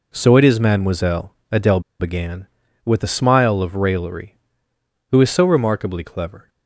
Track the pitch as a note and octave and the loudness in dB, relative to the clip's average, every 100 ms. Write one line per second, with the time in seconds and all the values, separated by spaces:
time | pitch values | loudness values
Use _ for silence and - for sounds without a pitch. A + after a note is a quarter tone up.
0 | _ - B2 B2+ C#3 A2 A2 G2+ F#2+ F2+ | _ -2 4 6 4 2 0 0 0 -2
1 | F2+ F2 - _ _ A2 G#2 F#2 - _ | -2 -4 -8 _ _ 0 2 0 -2 _
2 | F2 F2 E2+ F#2 F#2+ _ _ _ - A2+ | -8 -6 -8 -10 -16 _ _ _ -4 -2
3 | G#2 - B2+ C3 A#2+ G2+ F2+ G2 G2 F#2 | -2 -2 2 4 2 0 -4 -2 -2 -2
4 | E2+ E2+ F2 _ _ _ _ _ _ _ | -6 -10 -16 _ _ _ _ _ _ _
5 | _ C3 C3 - F3+ D#3+ A2 G#2+ G2+ F2 | _ 2 2 2 2 2 0 -4 -6 -8
6 | F2 - F#2+ - _ _ | -10 -10 -10 -12 _ _